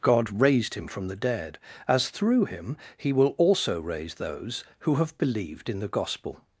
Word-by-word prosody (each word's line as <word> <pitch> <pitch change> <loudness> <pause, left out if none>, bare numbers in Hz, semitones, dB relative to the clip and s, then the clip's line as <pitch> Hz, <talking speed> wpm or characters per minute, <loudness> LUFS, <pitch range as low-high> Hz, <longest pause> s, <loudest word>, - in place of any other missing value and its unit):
God 115 -3 +3
raised 135 -5 +5
him - - -7
from 95 -2 -7
the 95 - -6
dead, 100 -8 -3 0.3
as 130 0 +4
through 225 +1 +3
him 140 -4 -8 0.2
he 140 - -1
will 135 +1 +5
also 175 - +4
raise 80 0 -6
those - - -6 0.2
who 150 - +1
have 160 +1 0
believed 105 - -3
in 100 -4 -3
the 105 - -4
Gospel. - - -4
120 Hz, 180 wpm, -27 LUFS, 95-140 Hz, 0.3 s, raised